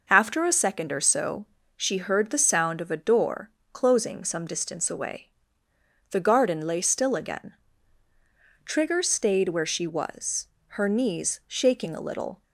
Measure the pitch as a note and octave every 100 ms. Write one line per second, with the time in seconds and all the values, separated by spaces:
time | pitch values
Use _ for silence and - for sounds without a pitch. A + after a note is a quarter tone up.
0 | _ G3 A3 D#4 F4 E4+ G3 - D#3+ C#3+
1 | - D3+ D3+ D3+ G#3 _ _ _ - F#3+
2 | F#3 G3 G#3+ C#4+ - E3+ E3 E3 E3+ D#3
3 | - A3+ D3 - - _ _ - B3+ B3
4 | - - F3+ E3+ E3 D#3 - E3 - -
5 | - - - _ _ _ _ _ _ _
6 | _ G3 F#3 A#3+ A3 D#3+ D#3 E3+ - -
7 | C4 F#3+ - - - _ _ _ _ _
8 | _ _ _ _ _ _ - - D#4 F4
9 | F4 - G#3+ F#3+ F#3 E3+ D#3+ - E3+ D#3+
10 | - - - - - _ _ - G3+ G#3+
11 | B3+ E3 D#3 - _ - B3+ B3+ E3+ -
12 | - - - - _